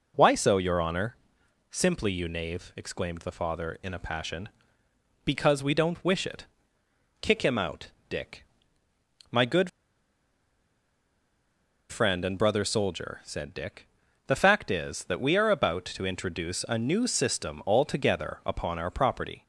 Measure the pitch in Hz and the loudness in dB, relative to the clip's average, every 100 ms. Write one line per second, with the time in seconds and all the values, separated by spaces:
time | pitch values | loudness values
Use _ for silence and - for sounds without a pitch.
0 | _ 131 156 139 123 98 90 87 82 87 | _ 6 6 8 4 4 4 2 2 0
1 | 113 - _ _ _ _ _ - 185 175 | -4 -6 _ _ _ _ _ 0 0 2
2 | 110 90 85 85 82 87 - - - - | -2 0 -4 -4 -4 -6 -8 -14 -12 -6
3 | 90 85 - - 85 82 82 - 95 90 | -4 -4 -8 -4 -4 -2 -6 -8 -8 -8
4 | - 80 80 80 85 _ _ _ _ _ | -6 -6 -6 -8 -10 _ _ _ _ _
5 | _ _ - 135 151 143 139 151 160 175 | _ _ -4 2 2 4 2 2 2 0
6 | 170 190 - - - _ _ _ _ _ | 0 0 -2 -8 -18 _ _ _ _ _
7 | _ _ - 220 156 120 85 67 - _ | _ _ 0 2 4 2 -2 -4 -16 _
8 | _ 85 - - - _ _ _ _ _ | _ -8 -8 -16 -20 _ _ _ _ _
9 | _ _ _ 120 123 165 185 _ _ _ | _ _ _ 0 4 2 0 _ _ _
10 | _ _ _ _ _ _ _ _ _ _ | _ _ _ _ _ _ _ _ _ _
11 | _ _ _ _ _ _ _ _ _ - | _ _ _ _ _ _ _ _ _ 0
12 | 110 90 92 95 107 104 98 113 101 85 | 2 2 -2 2 2 2 0 0 0 -2
13 | - - - - 71 - - - - _ | -10 -12 -10 -8 -8 -8 -10 -12 -20 _
14 | _ _ - 131 190 208 - 90 71 - | _ _ -2 4 4 4 0 -2 -2 -8
15 | - 87 131 185 220 180 98 87 - - | -4 -2 2 2 2 2 2 0 -6 -4
16 | 95 92 95 85 85 - - 113 120 196 | -4 -2 -6 -4 -6 -6 -4 -2 0 0
17 | 247 - 120 - 85 73 95 110 151 151 | 0 0 0 -2 -6 -6 2 2 2 2
18 | 127 87 - - - - 90 85 85 - | 2 2 -4 -6 -6 -4 -4 -2 -4 2
19 | 127 - 78 - | 0 0 -8 -8